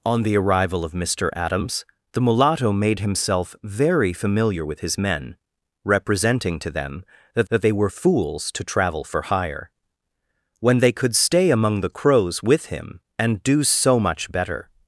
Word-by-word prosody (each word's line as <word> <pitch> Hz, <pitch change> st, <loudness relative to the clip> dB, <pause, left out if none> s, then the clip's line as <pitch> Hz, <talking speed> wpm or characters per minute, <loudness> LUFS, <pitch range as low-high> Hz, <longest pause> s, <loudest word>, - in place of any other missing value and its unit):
On 115 Hz, 0 st, 0 dB
the 110 Hz, -1 st, 0 dB
arrival 95 Hz, -3 st, +1 dB
of 85 Hz, +2 st, -8 dB
Mister 85 Hz, -1 st, -1 dB
Adams, -, -, -3 dB, 0.3 s
the 115 Hz, -, -2 dB
mulatto 125 Hz, +1 st, +3 dB
made 105 Hz, 0 st, 0 dB
himself 95 Hz, -3 st, -1 dB
very 110 Hz, -, +1 dB
familiar 100 Hz, -3 st, -1 dB
with 75 Hz, 0 st, -8 dB
his 85 Hz, -3 st, -3 dB
men, 90 Hz, -11 st, -3 dB, 0.5 s
representing 100 Hz, -1 st, +1 dB
to -, -, -8 dB
them 70 Hz, +5 st, -7 dB, 0.3 s
that 115 Hz, -, +2 dB
that 115 Hz, -, +1 dB
they 110 Hz, -1 st, +2 dB
were 105 Hz, -1 st, 0 dB
fools 95 Hz, -, -1 dB
to -, -, -6 dB
travel -, -, -1 dB
for -, -, -5 dB
hire, -, -, -4 dB, 0.9 s
when 125 Hz, +2 st, +4 dB
they 125 Hz, 0 st, +5 dB
could 120 Hz, -3 st, -2 dB
stay 175 Hz, -, +5 dB
among 105 Hz, -5 st, +2 dB
the 90 Hz, -, -3 dB
Crows 115 Hz, -12 st, +2 dB
with -, -, +2 dB
him -, -, -11 dB, 0.2 s
and 110 Hz, -3 st, -1 dB
do 145 Hz, +5 st, +2 dB
so 125 Hz, -1 st, +5 dB
much 100 Hz, -, -2 dB
better. -, -, -5 dB
105 Hz, 165 wpm, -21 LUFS, 95-120 Hz, 0.9 s, they